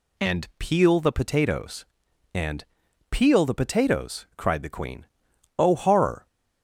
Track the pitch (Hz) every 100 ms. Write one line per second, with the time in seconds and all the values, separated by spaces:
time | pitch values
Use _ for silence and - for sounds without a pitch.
0 | _ _ 95 90 - _ - 165 175 170
1 | 156 131 123 147 143 69 - - - _
2 | _ _ _ 90 80 76 - _ _ _
3 | _ - 269 247 143 117 131 214 269 82
4 | 64 - - - - 80 73 - 67 64
5 | - _ _ _ _ - 175 170 190 202
6 | 82 57 _ _ _ _